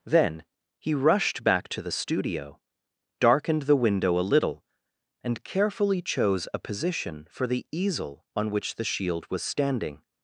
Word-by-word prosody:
Then 80 0 +3 0.4
he 155 - -1
rushed 155 +8 +3
back - - +3
to - - -4
the - - -7
studio, 70 0 -3 0.6
darkened 150 +5 +4
the 145 +1 +6
window 100 -8 +2
a 90 +2 0
little, - - +2 0.6
and 120 -2 -3
carefully 200 -1 +1
chose 95 - 0
a - - -2
position 100 - -4
for 130 - -3
the 125 0 -2
easel 165 - -3
on 105 +1 0
which 105 0 -2
the 115 - -4
shield 90 -3 -2
was - - -3
standing. 130 - -1
120 Hz, 150 wpm, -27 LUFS, 95-155 Hz, 0.6 s, the